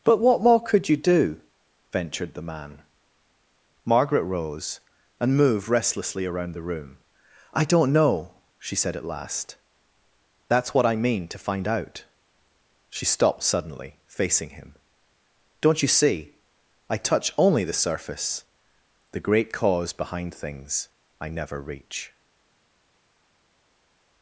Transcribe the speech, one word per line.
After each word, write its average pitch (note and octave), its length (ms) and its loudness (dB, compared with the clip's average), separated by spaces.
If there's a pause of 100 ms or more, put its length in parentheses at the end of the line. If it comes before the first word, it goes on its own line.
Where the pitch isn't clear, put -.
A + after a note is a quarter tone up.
"But A3+ 140 6
what A3 240 4
more A#3 200 6
could G#3 280 2
you D3+ 80 4
do?" C#3+ 440 2 (500)
ventured F2 420 -4
the - 80 -10
man. D2+ 420 -12 (1000)
Margaret B2+ 380 2
rose, E2 560 -6 (400)
and C3 180 2
moved A2 320 2
restlessly G#2+ 560 -2
around F2 280 -4
the E2+ 80 -8
room. D#2 380 -8 (540)
"I D3+ 120 0
don't D3+ 280 4
know," A#2+ 480 2 (160)
she - 180 -10
said F#2 200 -2
at D2 100 -8
last. - 520 -10 (920)
"That's B2 260 0
what B2 120 4
I A2+ 100 2
mean A2 320 0
to - 100 -12
find G2 300 -4
out." G#2 380 -4 (840)
She - 160 -10
stopped - 380 2
suddenly, D#2 640 -4
facing F2 440 -4
him. C#2+ 260 -20 (840)
"Don't D#3 200 2
you C#3 60 2
see? G#2 520 0 (500)
I G#2+ 80 -2
touch - 400 -2
only D#3+ 260 4
the E2 100 -4
surface. - 720 -6 (680)
The - 80 -8
great G#2+ 340 0
cause F2 400 0
behind F2 400 -6
things C#2+ 560 -8 (300)
I D#2+ 100 -8
never D2+ 320 -6
reach. - 520 -12 (2000)